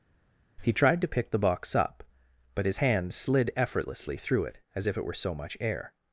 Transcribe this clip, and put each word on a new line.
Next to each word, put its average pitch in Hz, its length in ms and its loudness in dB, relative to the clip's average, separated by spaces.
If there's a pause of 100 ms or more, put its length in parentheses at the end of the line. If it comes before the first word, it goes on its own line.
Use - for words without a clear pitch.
(600)
He 117 100 2
tried 151 300 4
to 175 60 0
pick - 220 -2
the 110 80 0
box 95 360 0
up, - 300 0 (500)
but 98 120 -2
his 95 140 0
hand 98 380 0
slid 131 440 2
effortlessly 73 600 -2
through 104 280 0
it 57 120 -10 (160)
as 101 140 -2
if 98 100 0
it 110 100 -4
were 85 80 -4
so 90 200 -4
much 73 260 -8
air. 92 340 -4 (200)